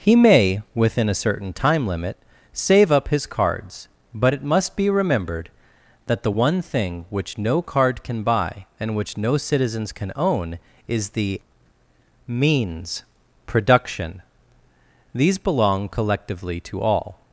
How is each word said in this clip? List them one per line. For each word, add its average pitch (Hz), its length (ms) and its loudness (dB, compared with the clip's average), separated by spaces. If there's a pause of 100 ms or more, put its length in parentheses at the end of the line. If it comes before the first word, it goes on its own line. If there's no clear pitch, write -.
He 220 120 6
may, 123 460 6 (120)
within 113 360 2
a 101 40 2
certain 98 400 -2
time 147 320 0
limit, 87 320 -4 (360)
save 196 380 4
up 143 180 2
his 147 180 -2
cards, 90 600 -4 (280)
but 123 180 2
it 139 80 -8
must 151 340 -2
be 196 140 0
remembered 110 600 -2 (580)
that - 160 -2
the 110 80 0
one 127 320 0
thing 90 480 -4
which 101 280 -6
no 117 240 0
card 127 440 -2
can 113 180 -6
buy 101 440 -2 (120)
and 110 160 -4
which 104 220 -4
no 113 200 0
citizens 113 540 -2
can 98 240 -8
own 98 440 -2 (280)
is 110 220 -4
the 98 320 -4 (880)
"means 120 760 -2 (420)
production." 101 760 0 (920)
These 165 240 2
belong 104 520 0
collectively 95 720 -4
to - 200 -10
all. 104 380 -2 (140)